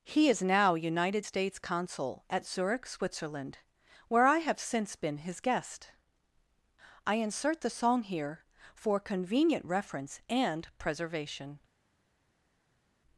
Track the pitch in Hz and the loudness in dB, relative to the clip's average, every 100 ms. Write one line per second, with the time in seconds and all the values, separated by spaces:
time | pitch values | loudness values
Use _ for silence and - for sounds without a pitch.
0 | - 302 302 208 185 190 202 165 165 165 | 2 4 6 6 4 6 6 4 0 2
1 | 180 208 - 196 190 - - 175 180 - | 2 0 -2 -2 -2 -4 -4 -4 -4 -4
2 | 135 - _ 185 - - 185 254 - - | -4 -6 _ -4 -4 -2 0 -2 -6 -6
3 | 185 - 156 147 135 - _ _ _ - | -4 -4 -8 -6 -8 -12 _ _ _ -20
4 | _ 233 262 320 302 302 - 233 202 - | _ 4 6 4 0 -2 -2 -2 -4 -4
5 | 160 147 170 175 254 220 - - - _ | -4 -4 -8 -4 -2 -2 -4 -16 -20 _
6 | _ _ _ _ _ _ _ _ - - | _ _ _ _ _ _ _ _ -20 -8
7 | - 220 214 - 285 320 233 - 233 247 | -2 0 -2 -2 -2 0 -4 0 2 2
8 | 202 175 143 160 _ _ - - 220 202 | 0 -4 -4 -8 _ _ -20 -6 0 0
9 | - 190 180 247 330 254 - 185 - 143 | 0 -4 0 2 4 2 0 -4 -2 -8
10 | 139 - - 247 233 160 - _ 175 151 | -10 -14 -2 0 0 -2 -8 _ -4 -4
11 | 165 165 147 - 139 147 _ _ _ _ | -4 -4 -6 -10 -12 -14 _ _ _ _
12 | _ _ _ _ _ _ _ _ _ _ | _ _ _ _ _ _ _ _ _ _
13 | _ | _